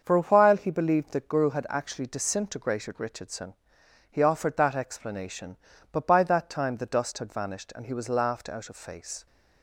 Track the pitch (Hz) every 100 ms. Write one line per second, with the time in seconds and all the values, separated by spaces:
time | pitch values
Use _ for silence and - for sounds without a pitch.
0 | - 175 170 208 208 202 190 170 160 156
1 | 147 139 _ 156 151 143 - 143 - -
2 | 127 135 - 202 208 - - 107 - -
3 | 113 - 92 - 92 - _ _ _ _
4 | _ - 147 160 160 - 143 135 123 -
5 | 117 101 92 - 90 95 _ - _ 156
6 | - 180 180 170 - 151 135 120 123 123
7 | 120 - 110 117 101 95 - - 117 123
8 | 113 120 120 120 - 110 107 - - 85
9 | - - _ _ _ _